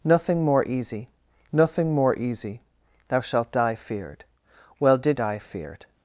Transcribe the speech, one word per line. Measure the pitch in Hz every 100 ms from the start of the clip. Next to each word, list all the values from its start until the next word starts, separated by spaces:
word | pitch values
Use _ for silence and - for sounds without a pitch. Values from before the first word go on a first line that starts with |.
"Nothing | 156 165 - 170
more | 156 135 -
easy | 127 120 107 120 _ _ _ _
nothing | 147 160 - 160
more | 147 131 -
easy: | 123 113 107 113 _ _ _ _ _
Thou | 131
shalt | - 120 117
die | 127 117
feared." | 113 - 104 80 73 - _ _ _ - _
"Well, | 139 131
did | 147
die | 135 110 104
feared?" | - 92 73 80 - _